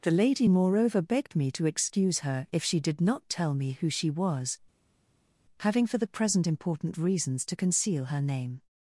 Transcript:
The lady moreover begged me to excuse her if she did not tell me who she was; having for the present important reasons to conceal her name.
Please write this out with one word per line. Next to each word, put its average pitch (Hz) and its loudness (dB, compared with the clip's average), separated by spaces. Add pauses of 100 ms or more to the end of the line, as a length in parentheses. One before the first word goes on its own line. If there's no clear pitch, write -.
The 175 2
lady 220 4
moreover 190 4
begged 240 -4
me 135 2
to 160 -2
excuse 180 0
her 135 -4
if 165 -2
she 170 0
did 156 -2
not 220 0
tell 156 -2
me 135 -2
who 156 -2
she 156 -2
was; 147 -2 (1000)
having 220 2
for 247 -2
the 220 0
present 185 0
important 160 -2
reasons 160 -2
to 175 -8
conceal 175 0
her 143 -4
name. 131 -4 (200)